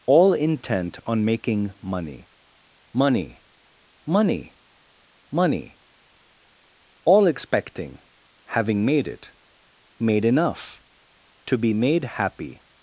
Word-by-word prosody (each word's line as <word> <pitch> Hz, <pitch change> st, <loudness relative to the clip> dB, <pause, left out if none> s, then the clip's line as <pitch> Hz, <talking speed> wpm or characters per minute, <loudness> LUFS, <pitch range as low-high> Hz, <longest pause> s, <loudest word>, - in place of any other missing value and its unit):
All 185 Hz, +4 st, +7 dB
intent 145 Hz, -, -2 dB
on 115 Hz, -2 st, 0 dB
making 110 Hz, -3 st, -1 dB
money. 90 Hz, -8 st, -8 dB, 0.6 s
Money! 125 Hz, -, 0 dB, 0.6 s
money! 200 Hz, +7 st, 0 dB, 0.7 s
money! -, -, -1 dB, 1.3 s
All 200 Hz, -1 st, +7 dB
expecting, 160 Hz, -6 st, -3 dB, 0.5 s
having 110 Hz, -2 st, 0 dB
made 145 Hz, -1 st, +2 dB
it, -, -, -12 dB, 0.7 s
Made 110 Hz, -1 st, +2 dB
enough, 120 Hz, -, 0 dB, 0.6 s
to -, -, +1 dB
be 115 Hz, -1 st, +1 dB
made 130 Hz, +9 st, +2 dB
happy 125 Hz, -, -6 dB
115 Hz, 90 wpm, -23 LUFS, 105-150 Hz, 1.3 s, All